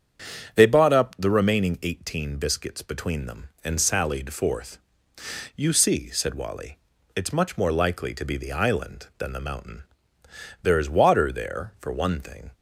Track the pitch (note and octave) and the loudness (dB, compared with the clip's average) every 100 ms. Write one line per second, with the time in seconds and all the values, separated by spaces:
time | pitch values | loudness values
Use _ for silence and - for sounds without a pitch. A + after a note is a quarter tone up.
0 | _ _ - - - - A2 D3 D#3 C3+ | _ _ -16 -14 -2 8 8 10 6 6
1 | B2 - G2 G#2 G2+ G#2+ F#2+ E2+ F2 E2+ | 2 0 2 4 4 2 0 -2 -4 -6
2 | - D#2+ D2 C#2+ D2+ - - - - - | -8 -6 -6 -4 -2 -2 -6 -12 -10 -8
3 | - D2+ B1 A1 - _ E2 D#2+ - G2 | -6 -6 -6 -12 -18 _ -6 -2 0 0
4 | D#2+ C2+ C2 - F2 A#1+ - - _ _ | 0 -2 -8 -2 -2 -2 -8 -20 _ _
5 | _ - - - - - D3+ D#3 - E3 | _ -18 -14 -12 -14 -4 0 2 2 0
6 | A#1 - - C#2+ A1+ G1+ - - _ _ | -2 -4 -4 -4 -8 -10 -12 -16 _ _
7 | _ - F#2+ D3+ F3+ - F2+ D#2+ F2 F2 | _ -6 -2 -2 -2 0 0 2 0 0
8 | C2+ A#1+ C#2 C#2 C2 C#2+ A2+ F2+ - - | -6 -6 -6 -6 -6 0 0 0 -4 -14
9 | - _ C2+ C2 C#2+ C2 - A1+ - _ | -18 _ -8 -6 -8 -10 -12 -16 -20 _
10 | _ _ _ - - - - E2 C#2+ E2 | _ _ _ -20 -18 -4 2 2 4 6
11 | D3+ D#3 C#2+ A#1 G1+ G1+ G#2+ _ C2+ B1+ | 6 6 2 -2 -6 -8 -10 _ -8 -2
12 | F2+ D#2 - - - - | -2 -2 -6 -16 -18 -18